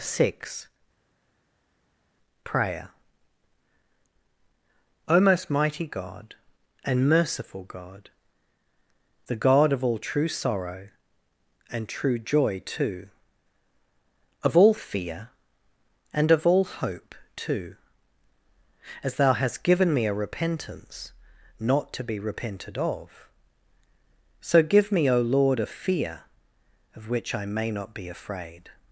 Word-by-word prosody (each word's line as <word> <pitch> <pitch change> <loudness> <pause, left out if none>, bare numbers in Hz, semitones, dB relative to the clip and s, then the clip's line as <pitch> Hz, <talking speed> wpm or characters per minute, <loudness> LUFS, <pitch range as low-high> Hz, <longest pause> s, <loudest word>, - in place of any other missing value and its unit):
Six, - - -2 1.8
PRAYER. - - -2 2.2
O 175 +3 +6
most 190 -2 +4
mighty 150 +3 0
God, 95 -2 -10 0.5
and 130 0 +2
merciful 155 - +1
God, 90 +2 -15 1.2
the 125 - -3
God 135 +5 +5
of 130 -1 -1
all 115 -3 0
true 150 +3 -1
sorrow, 95 - -4 0.8
and 115 -3 -5
true 130 -4 -1
joy 115 -5 0
too, - - -4 1.3
of 170 - +2
all 215 +4 +10
fear, 95 - -7 0.8
and 150 +2 +3
of 160 +1 +5
all 185 +2 +6
hope - - -8 0.2
too, - - -5 1.3
as - - -4
thou 135 -2 +5
hast 125 -1 -3
given 180 -1 +4
me 120 -6 +1
a 105 - 0
repentance, 160 +10 -6 0.5
not 130 +6 0
to 130 - -6
be 110 -3 -5
repented 105 -1 -7
of, - - -5 1.1
so 170 -1 +6
give 205 +6 +4
me, 165 -9 +3
O 125 -1 +4
Lord, 135 +1 +2
a 110 - -1
fear, 145 - -4 0.7
of 110 +1 -14
which 120 -1 -2
I 100 - -3
may 110 +3 -3
not 100 0 -7
be 95 -5 -10
afraid. 90 -1 -11
125 Hz, 110 wpm, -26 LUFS, 105-155 Hz, 2.2 s, all